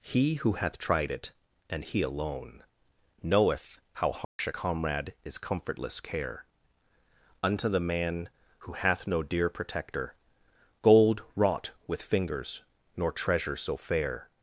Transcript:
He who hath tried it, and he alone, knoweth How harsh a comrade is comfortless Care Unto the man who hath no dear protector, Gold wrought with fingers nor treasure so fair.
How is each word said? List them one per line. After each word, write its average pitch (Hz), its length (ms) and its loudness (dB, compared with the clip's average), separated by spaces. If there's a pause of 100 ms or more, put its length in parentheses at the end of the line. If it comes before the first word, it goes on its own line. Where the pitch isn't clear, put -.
He 143 340 2
who 113 180 2
hath - 260 -4
tried 78 320 0
it, 65 200 -8 (380)
and 76 160 -6
he - 160 -2
alone, 67 640 -6 (580)
knoweth 87 580 2 (140)
How - 180 0
harsh - 360 -8
a - 40 -2
comrade 80 640 -2 (120)
is 78 120 -8
comfortless - 640 -6
Care 67 460 -6 (1000)
Unto 101 240 2
the 95 140 2
man 85 480 -2 (300)
who - 140 -12
hath - 360 0
no 82 140 2
dear 87 260 0
protector, - 680 -6 (680)
Gold 110 420 8 (100)
wrought 98 360 2 (140)
with 82 160 -4
fingers 82 640 -2 (320)
nor 82 160 0
treasure 80 460 -2
so - 180 -4
fair. 71 540 -4 (140)